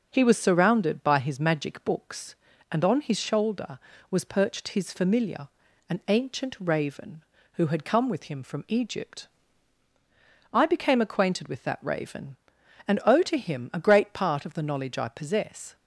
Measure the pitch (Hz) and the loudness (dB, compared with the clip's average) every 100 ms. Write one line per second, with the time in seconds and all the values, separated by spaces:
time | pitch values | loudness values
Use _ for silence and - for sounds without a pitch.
0 | _ - 240 220 - 175 190 233 160 147 | _ 4 6 6 4 4 4 4 0 -2
1 | 147 143 127 131 160 156 - - - 233 | 2 2 2 -2 0 0 -4 -6 -4 -4
2 | _ - - - _ _ _ 165 180 262 | _ -16 -16 -20 _ _ _ 0 2 2
3 | - 202 - 214 214 196 - 135 - - | 0 -4 0 0 0 -4 -10 -14 -20 -20
4 | _ 185 - - 196 - - 208 170 - | _ -4 -2 0 0 -2 -6 -6 -6 -2
5 | 185 233 214 - 143 _ _ _ _ 165 | 0 2 0 -8 -14 _ _ _ _ -8
6 | - 214 262 - 262 - 175 156 143 - | 0 0 0 -8 -8 -6 -2 0 -2 -6
7 | - 156 _ _ _ - 160 160 - 220 | -16 -18 _ _ _ -2 0 -2 0 0
8 | 254 175 - 139 123 143 - 226 233 - | 2 -4 -8 -12 -8 -12 -4 -4 -2 -8
9 | - - - _ _ _ _ _ _ _ | -10 -14 -20 _ _ _ _ _ _ _
10 | _ _ _ _ _ 226 320 359 - 254 | _ _ _ _ _ 2 2 2 2 2
11 | 220 - 185 180 143 139 - 131 - - | 2 0 0 0 -6 -8 -6 -6 -4 -6
12 | - - 139 131 _ _ _ - - 202 | -6 -12 -14 -18 _ _ _ -10 -2 2
13 | - 285 - 294 196 131 123 170 208 208 | 6 4 4 -2 -4 -6 -6 -2 6 6
14 | - - 185 143 165 160 151 139 131 135 | 4 -2 -2 -2 -4 -6 -4 -4 -4 -4
15 | 117 - 147 208 - - - _ | -6 -6 -4 -2 -4 -12 -18 _